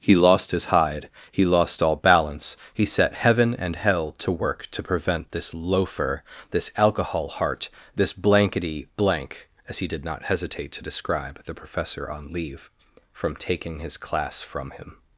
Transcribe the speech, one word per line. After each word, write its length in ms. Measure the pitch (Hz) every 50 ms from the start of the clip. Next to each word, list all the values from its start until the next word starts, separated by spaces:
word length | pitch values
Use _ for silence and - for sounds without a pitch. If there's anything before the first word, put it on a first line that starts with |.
| -
He 120 | - 98
lost 340 | 87 87 90 92 95 - -
his 160 | - 87 -
hide, 440 | - 92 87 80 76 76 73 - - _ - - -
he 140 | - - 95
lost 380 | 87 87 87 85 - - - 82
all 120 | 80 78
balance, 600 | 76 - 92 90 85 78 76 71 73 - - - - - - _
he 140 | - 107
set 260 | - - - 90 - -
heaven 420 | - - 120 113 117 120 117 123
and 200 | - 92 87 85
hell 400 | - - 107 92 87 80 78 -
to 140 | - - -
work 360 | 90 82 - - - - - _
to 100 | - -
prevent 500 | - - 90 85 - - 87 80 76 _
this 220 | - 85 - - -
loafer, 720 | 82 82 90 95 95 95 87 - - 73 67 69 69 _ - - - - _
this 220 | - 87 - - -
alcohol 520 | - 107 107 110 - 90 - - 82 78
heart, 420 | 78 - - 90 76 67 - - - _ - - - _
this 160 | - 98 -
blankety 760 | - 95 87 104 101 101 101 95 - 101 87 82 78 73 65 _ _
blank, 500 | - 104 98 87 78 69 - - - - _ _ _ _ -
as 80 | -
he 100 | - 98
did 200 | 82 82 76 69
not 220 | 80 78 - -
hesitate 440 | - 95 - 92 76 - - 76 -
to 120 | - -
describe 580 | - 78 - - - - 85 78 69 67 - - -
the 80 | -
professor 560 | - - - - - 87 78 - - - 71 -
on 240 | 73 76 71 69
leave, 380 | 78 87 82 76 67 - - - _ _ _ _ _ - _ _
from 240 | _ - - 82 73
taking 460 | - - - 92 85 - 85 80 76
his 160 | - 76 -
class 440 | - - - - 76 73 71 - -
from 300 | - - - 73 67 69
him. 280 | - - - - - _ _ _ _